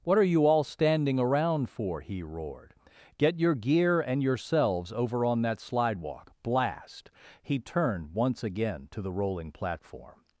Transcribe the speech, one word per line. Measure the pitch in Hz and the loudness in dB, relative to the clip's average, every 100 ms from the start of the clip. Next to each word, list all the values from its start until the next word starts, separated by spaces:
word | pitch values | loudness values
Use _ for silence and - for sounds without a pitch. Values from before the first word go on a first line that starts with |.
"What | - 202 | 2 4
are | |
you | 190 165 147 | 4 6 6
all | 156 | 4
standing | 143 - 156 156 143 131 | 2 0 2 4 2 2
around | 123 143 165 156 123 | 2 2 2 0 -2
for?" | - 101 80 | -4 -4 -4
he | - 95 | -6 -8
roared. | 80 80 76 64 60 - _ - - - | -6 -8 -8 -10 -18 -20 _ -20 -20 0
"Get | 147 170 | 0 4
your | 170 | 2
gear | 139 113 160 175 170 | 2 2 4 4 2
and | 135 135 | 0 0
yourselves | 131 127 - 160 117 90 90 | 0 0 0 2 2 0 -4
over | 110 120 120 | -4 -2 0
on | 120 117 | 0 2
that | 113 110 | 0 -4
slidewalk! | - 120 117 98 78 64 - _ | -4 0 0 -2 -8 -12 -18 _
Blast!" | 120 127 117 - - - - _ - - | -2 0 0 -4 -16 -20 -20 _ -20 -20
He | - 139 | -4 -4
turned | - 175 147 92 76 | -2 -2 0 -2 -6
once | 90 127 120 | -2 -2 -2
again | 110 92 110 80 69 | -6 -2 -4 -4 -10
to | - | -8
the | 95 | -6
rolling | 90 101 90 80 | -2 -2 -4 -8
platform. | - 92 85 - - - - _ _ | -6 -6 -6 -10 -18 -18 -20 _ _